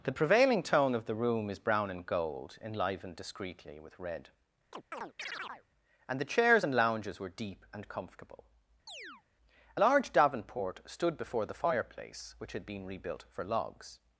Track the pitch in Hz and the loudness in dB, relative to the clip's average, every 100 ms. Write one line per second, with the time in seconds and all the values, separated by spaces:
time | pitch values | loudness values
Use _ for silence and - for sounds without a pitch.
0 | - 127 151 214 269 220 - 156 139 120 | -4 0 4 6 6 4 4 4 4 2
1 | 113 110 120 113 104 95 - 107 101 90 | -2 -2 0 0 -2 -4 0 0 0 -6
2 | 87 92 80 67 71 - 110 107 92 95 | -4 -2 -2 -6 -12 -12 -10 -2 -2 -2
3 | 95 82 95 - 95 82 - 76 78 - | -10 -12 -14 -8 -10 -10 -16 -16 -18 -10
4 | 90 80 69 _ _ _ _ - _ 277 | -8 -8 -12 _ _ _ _ -18 _ -14
5 | 208 - - 466 208 139 _ _ _ _ | -14 -12 -12 -12 -12 -16 _ _ _ _
6 | - 131 139 - 233 226 170 127 113 110 | -6 -4 0 4 8 8 6 4 4 2
7 | 104 90 95 - 107 92 - 107 101 107 | -6 -8 -8 -6 -10 -10 -14 -14 -8 -10
8 | 92 - - - _ _ _ _ - - | -10 -16 -20 -20 _ _ _ _ -20 -18
9 | - - _ _ _ _ _ - 214 277 | -18 -20 _ _ _ _ _ 2 4 4
10 | - 170 147 123 - - 95 - - - | 4 6 6 4 -6 -4 -4 -6 -16 0
11 | 170 151 113 117 101 - 170 123 - - | 0 0 -4 -2 -2 -2 0 0 -2 -10
12 | 57 - - - 107 113 90 101 95 95 | -12 -14 -16 -14 -8 -8 -8 -8 -8 -8
13 | 90 73 - - 90 110 58 - - - | -6 -8 -10 -10 -2 -2 -4 -10 -20 -20
14 | _ | _